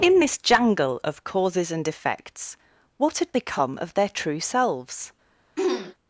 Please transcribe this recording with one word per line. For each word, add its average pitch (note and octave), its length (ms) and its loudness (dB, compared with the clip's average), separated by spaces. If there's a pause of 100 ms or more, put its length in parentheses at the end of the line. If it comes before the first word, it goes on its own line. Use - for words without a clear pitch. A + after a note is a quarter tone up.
In F#4 180 6
this D4+ 200 2
jangle G3+ 640 2
of - 220 -8
causes F3+ 460 0
and D#3+ 140 -4
effects - 680 -6 (400)
what D4+ 220 0
had - 160 -2
become C3+ 460 -2
of - 160 -8
their G3 120 2
true D#3+ 320 -4
selves? E3+ 720 -4 (1000)